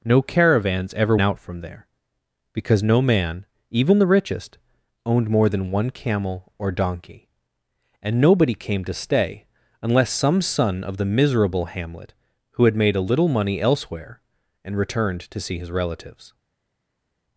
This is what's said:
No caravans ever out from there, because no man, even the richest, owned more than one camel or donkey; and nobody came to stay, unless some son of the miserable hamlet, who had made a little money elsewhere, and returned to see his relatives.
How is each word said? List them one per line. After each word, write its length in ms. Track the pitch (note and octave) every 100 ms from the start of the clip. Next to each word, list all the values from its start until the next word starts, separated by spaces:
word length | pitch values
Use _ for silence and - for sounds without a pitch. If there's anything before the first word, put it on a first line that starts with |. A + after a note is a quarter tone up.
No 200 | A2+ B2+
caravans 720 | - F3 E3+ C3+ G2 F#2 F#2
ever 200 | - A2 A2
out 180 | G2 F#2
from 220 | - F2
there, 260 | E2+ - _ _ _ _ _ _ _
because 280 | - - G#2+
no 200 | G#2+ A#2
man, 420 | C3 G#2+ E2+ F2 - _ _
even 300 | A#2 C#3 G3+
the 80 | F#3
richest, 500 | G3 - G2 - _ _ _ _ _
owned 240 | A#2 A#2+ A2
more 180 | A2 G#2+
than 240 | G2+ F#2
one 200 | G2 B2
camel 640 | - A#2+ G#2 G2 F#2 _ _
or 140 | G2
donkey; 580 | F2+ F#2 F2 - F#2 _ _ _ _ _ _ _ _
and 180 | G#2 A#2
nobody 360 | D3 F#3+ D3
came 280 | A2 - G2+
to 100 | F#2
stay, 500 | F#2 - C3+ F2+ G#2 _ _ _ _
unless 260 | A#2 B2 B2
some 320 | - C#3 F#3
son 420 | F3 - A2+ F#2
of 140 | F#2+ F#2+
the 80 |
miserable 640 | G2 A2 C#3+ A#2+ G2+ F2+ E2+
hamlet, 480 | F#2 E2 E2+ F#2 _ _ _ _
who 140 | - A#2+
had 100 | G#2+
made 180 | G#2+
a 140 | F#2+ F#2+
little 200 | B2+ F3
money 320 | A#2+ G2+ F#2+
elsewhere, 600 | G#2+ C#3+ - E2 D#2+ A#2 _ _ _ _
and 140 | F#2+ G2+
returned 440 | G2 A#2 G#2+ F2
to 180 | - G#2
see 180 | - F2
his 140 | F2
relatives. 600 | F2+ F2 E2 - - - _ _ _ _ _ _ _ _ _ _